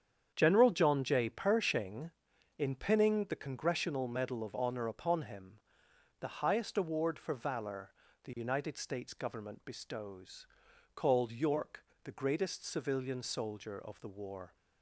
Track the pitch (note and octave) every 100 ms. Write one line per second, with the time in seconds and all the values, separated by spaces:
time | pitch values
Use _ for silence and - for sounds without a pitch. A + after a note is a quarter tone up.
0 | _ _ _ - D#3 G3+ B3 F3 D#3 C#3+
1 | C3 C3+ A2+ - G3 A3+ - B2 F#2+ G#2+
2 | E3 _ _ _ _ - C#3 C3 - G#3+
3 | G#3+ G#3+ G3+ - C#3+ C3 D#3+ F3 F3 C#3
4 | B2+ B2+ B2+ B2 G#2+ - B2 B2 A2+ -
5 | E3+ E3+ A2 G2+ F#2+ A2 _ _ _ _
6 | _ _ C3 - D3+ G#3+ A3 - E3 D#3
7 | E3 E3 - B2+ C#3+ B2 G#2 G2 G2 _
8 | _ _ - B2 A#2 C3+ C#3+ - - B2+
9 | B2 - B2 A2+ G#2 G#2+ - A2+ - A#2
10 | G#2 F#2+ F#2 - - _ _ - _ -
11 | D#3 B2+ A#2+ A#2 D3+ C#3+ - - _ _
12 | - - C3+ D3 F#3+ - - D#3 C3+ C3+
13 | C3 B2+ - - A2 G#2 A2 G2 - -
14 | A2 G2 G2 G2 F2+ _ _ _